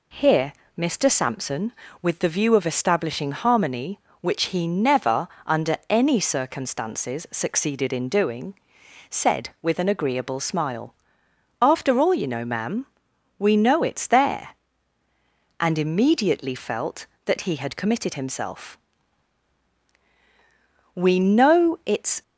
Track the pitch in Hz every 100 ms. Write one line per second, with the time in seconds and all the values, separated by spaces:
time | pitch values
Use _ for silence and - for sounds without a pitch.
0 | _ - 285 165 139 _ _ - 170 -
1 | 269 - 131 113 - 143 214 - - -
2 | 175 165 175 165 226 226 170 - - 170
3 | 160 - 143 139 233 240 160 123 143 208
4 | _ _ 175 - - 185 170 175 226 -
5 | - 117 170 - - 156 160 156 _ 220
6 | 277 240 - 139 127 - 127 - 110 -
7 | - 139 - - 180 - 156 135 131 131
8 | 127 202 165 117 170 - _ _ - -
9 | - - 254 135 - _ 160 160 180 202
10 | 143 127 123 131 - 180 143 120 113 _
11 | _ _ _ _ _ _ 262 320 - 247
12 | 330 339 139 117 120 117 113 214 269 _
13 | _ _ _ _ 202 214 226 320 156 -
14 | - 247 277 - - _ _ _ _ _
15 | _ _ _ _ _ _ 165 156 151 165
16 | 269 330 196 143 135 127 - 117 139 -
17 | - _ - - - 147 135 - 202 226
18 | - - 131 - 98 - - - _ _
19 | _ _ _ _ _ _ _ _ _ _
20 | _ _ _ _ _ _ _ _ _ -
21 | 185 185 190 214 269 339 339 330 - 208
22 | - - _